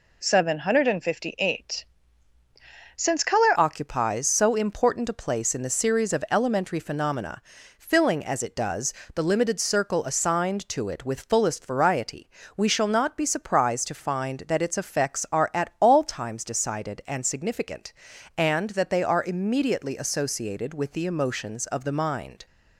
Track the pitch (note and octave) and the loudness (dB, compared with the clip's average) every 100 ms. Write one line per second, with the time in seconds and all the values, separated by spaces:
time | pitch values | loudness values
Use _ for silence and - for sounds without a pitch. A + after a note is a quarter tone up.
0 | _ _ - G3 E3 D#3 D#3+ C4 B3+ F#3+ | _ _ 2 2 4 -2 2 2 2 0
1 | E3+ D#3 E3 - F#3+ - - - - _ | -2 -4 -8 -4 -4 -4 -8 -12 -12 _
2 | _ _ _ _ _ _ - - - - | _ _ _ _ _ _ -20 -20 -20 -4
3 | - E4 - G#4 A4+ E4 D#3+ - C#3+ B2+ | 0 0 2 4 6 6 2 0 -6 0
4 | A2+ G#2+ C#3 - G#3+ G#3+ G#3+ - B3 - | 0 0 0 2 4 4 -2 2 2 2
5 | A#3+ - - A#2+ A2+ B2+ B2+ - A3+ A3+ | -6 -4 -2 -2 -2 -4 -4 0 2 2
6 | A3 D#3 - F#3+ B3+ G#3 F#3 E3 - D3 | 2 -2 0 0 2 0 -2 -6 -4 -2
7 | D3+ C3+ F2 - _ - - _ - D#4+ | -2 -2 -6 -12 _ -20 -20 _ 2 4
8 | D4+ D#3 - C3+ A#2 - G#2+ F2+ C3+ - | 4 2 -2 -4 -4 -2 -2 -2 -4 -8
9 | - - D#3+ G3+ A#3 F#3+ - G#3 G3 F3 | -10 -2 0 2 2 0 0 0 0 -2
10 | C3+ - F3 E3+ F3+ G3 - - G2+ E2 | -2 -2 0 2 0 -2 -6 -4 -4 -4
11 | B2+ C3+ - A3 G3+ - - C3 E3 D#3+ | -6 -6 2 2 4 0 -4 2 2 2
12 | A2 - - - - - G#3 - G#3 A3 | -4 -12 -20 -20 -14 -2 0 2 2 2
13 | C#4+ - D4+ - - D#3+ B2 A#2+ - D3+ | 0 -2 -2 -4 2 2 2 0 -6 -6
14 | - C3+ C3 C3+ - D#3+ E3+ - - D#3 | -4 -2 -2 -6 -2 0 0 -2 -2 0
15 | C3+ - - D#3+ D#3 E3+ E3+ _ A3+ C#4+ | 0 0 -2 2 2 0 -4 _ 6 6
16 | D4+ - A#2 A2+ - A2+ B2+ G#2+ G2+ G2+ | 4 -6 -8 -6 -6 -4 -2 -4 -8 -10
17 | - C3+ B2+ C3+ F3+ - - C2+ - _ | -8 -4 -4 -4 -4 -4 -6 -8 -14 _
18 | - - - - D#3+ D#3 G#3+ G3 F#3 F3+ | -20 -20 -10 0 2 2 0 -2 0 2
19 | - E3+ - F3+ G3+ B3+ C4+ F#3 C#3 C3+ | 2 0 0 -2 0 0 0 0 -2 -6
20 | B2+ - C#3+ - A2 G2+ A#2+ D#3 C#3+ D#3+ | -4 -2 -2 -4 -6 -4 -6 -4 -6 -4
21 | F3 E3 C3+ B2 G#2 A2 - C3+ C3+ C#3+ | -4 0 -2 -2 -8 -8 -6 -4 -2 -2
22 | D#3+ C3 C2+ - - _ _ | -2 -4 -8 -18 -20 _ _